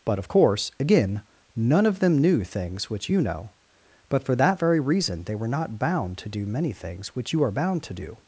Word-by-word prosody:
But, 105 -3 0
of 95 - -10
course, 105 - +4
again, 105 - +3 0.3
none 145 - +3
of 200 -3 +1
them 175 -6 +4
knew 165 - +4
things 95 +1 -6
which 105 -2 -6
you 190 0 +3
know; 110 - -4 0.6
but 135 -1 0
for 130 -2 0
that 185 +8 +4
very 165 -1 +3
reason 145 - 0
they 105 - -5
were 115 +5 -4
not 155 -8 -4
bound 155 - -2
to 105 - -10
do 105 -1 -6
many 140 +10 -2
things 90 +7 -11
which 125 +3 -5
you 155 -2 +2
are 130 - +1
bound 175 - -2
to - - -10
do. 90 - -11
125 Hz, 225 wpm, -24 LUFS, 100-165 Hz, 0.6 s, course